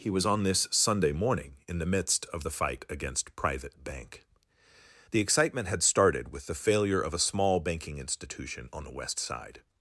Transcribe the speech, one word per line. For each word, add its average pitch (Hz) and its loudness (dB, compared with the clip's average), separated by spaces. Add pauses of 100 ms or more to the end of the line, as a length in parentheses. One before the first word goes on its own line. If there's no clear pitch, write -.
He 117 -2
was 92 2
on 104 2
this 95 2
Sunday 98 4
morning 80 -2 (100)
in 87 -4
the 82 -2
midst 92 2
of 76 -6
the - -4
fight - -4
against 71 -6
private 69 -6
bank. 67 -12 (840)
The 113 4
excitement 131 2
had 95 -2
started 76 4
with 71 -10
the - -6
failure 104 4
of 85 -4
a 82 -4
small 98 2
banking 80 -4
institution - -10
on - -10
the 62 -12
west 67 -6
side. - -8 (200)